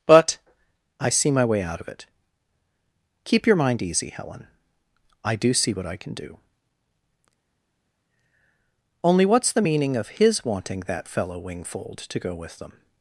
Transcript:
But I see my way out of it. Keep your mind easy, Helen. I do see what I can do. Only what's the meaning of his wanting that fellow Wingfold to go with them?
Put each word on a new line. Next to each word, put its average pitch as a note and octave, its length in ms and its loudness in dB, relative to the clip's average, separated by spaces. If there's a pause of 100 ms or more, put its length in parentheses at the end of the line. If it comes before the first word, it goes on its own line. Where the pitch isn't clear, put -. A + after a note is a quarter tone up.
But D#3+ 320 8 (600)
I B2+ 100 0
see D3 220 0
my C3 140 2
way A2 160 0
out E2+ 200 -6
of - 60 -12
it. - 180 -16 (1160)
Keep - 220 0
your A3 100 6
mind B2+ 260 2
easy, E2+ 280 -4
Helen. - 380 -14 (760)
I A2 120 0
do A#2+ 180 2
see A#2 200 0
what F#2+ 120 -6
I F2 100 -8
can - 180 -14
do. - 260 -14 (2750)
Only F3+ 220 6
what's A#3 260 2
the A3+ 100 0
meaning D3+ 360 2
of - 240 -6
his G#3+ 240 4
wanting F#2+ 380 -6
that - 260 -6
fellow F2+ 300 -6
Wingfold F2 600 -12
to - 220 -10
go F2 160 -6
with E2 240 -16
them? D#2 220 -18 (180)